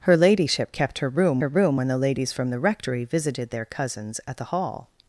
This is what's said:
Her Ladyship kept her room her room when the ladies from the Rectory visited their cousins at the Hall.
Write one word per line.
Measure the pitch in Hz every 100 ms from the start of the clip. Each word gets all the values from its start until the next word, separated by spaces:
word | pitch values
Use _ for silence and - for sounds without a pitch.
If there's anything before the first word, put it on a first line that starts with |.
Her | - 170
Ladyship | 180 208 151 - 117
kept | - 143 -
her | 135
room | 139 185 127
her | 143
room | 160 190
when | 135 131
the | 131
ladies | 135 131 131
from | - 127
the | 123
Rectory | 180 214 - 123
visited | 120 165 151 135 120
their | 117
cousins | 113 - 131 110 107 107 -
at | 131
the |
Hall. | 117 180 165 - - _